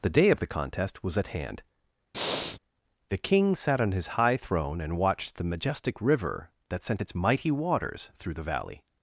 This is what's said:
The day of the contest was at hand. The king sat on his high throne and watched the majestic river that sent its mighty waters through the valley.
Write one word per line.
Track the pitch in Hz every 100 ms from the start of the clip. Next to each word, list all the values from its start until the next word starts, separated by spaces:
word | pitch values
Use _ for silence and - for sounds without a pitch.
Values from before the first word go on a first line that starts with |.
The | 92
day | 80 196
of | -
the | 87
contest | - 67 - 95 -
was | 92
at | 85 -
hand. | 85 62 50 _ _ _ _ _ - - - - - _ _ _ _ _
The | 98
king | - 196 196 185
sat | - 131
on | 110
his | 95 85 -
high | 117 127
throne | - 87 71 82
and | 78 85
watched | 95 - - -
the |
majestic | 87 87 135 147 - -
river | 113 147 82 50 - _ _
that | 90
sent | - 104
its | 98
mighty | 90 95 135 160
waters | 143 170 139 76 - - _
through | -
the | 78 78
valley. | 69 50 - _ _